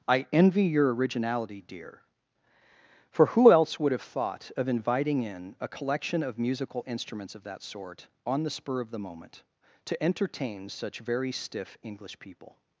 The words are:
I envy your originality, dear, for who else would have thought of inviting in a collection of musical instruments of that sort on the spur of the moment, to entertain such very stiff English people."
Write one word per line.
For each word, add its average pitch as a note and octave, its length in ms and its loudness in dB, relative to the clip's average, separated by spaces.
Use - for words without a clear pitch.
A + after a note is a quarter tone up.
I C3 260 4
envy F#3 300 8
your D3 300 4
originality, A#2 680 0
dear, F2 400 -14
for D#3 160 6
who A#3+ 240 6
else D#3+ 280 4
would D3 120 2
have B2 100 -2
thought G#2 560 -6
of B2+ 100 -2
inviting B2+ 540 0
in G2 400 -8
a A#2 60 -6
collection D3 560 -4
of A#2 160 -6
musical B2 480 -2
instruments A2+ 480 -8
of G#2 80 -16
that G2 180 -10
sort F#2 460 -14
on C3+ 160 0
the D#3+ 80 -2
spur B2+ 320 -4
of A2+ 80 -6
the A2+ 100 -8
moment, E2+ 440 -12
to - 160 -4
entertain B2+ 680 -2
such - 300 -8
very B2 320 -2
stiff - 520 -8
English G#2 340 -12
people." F#2+ 400 -18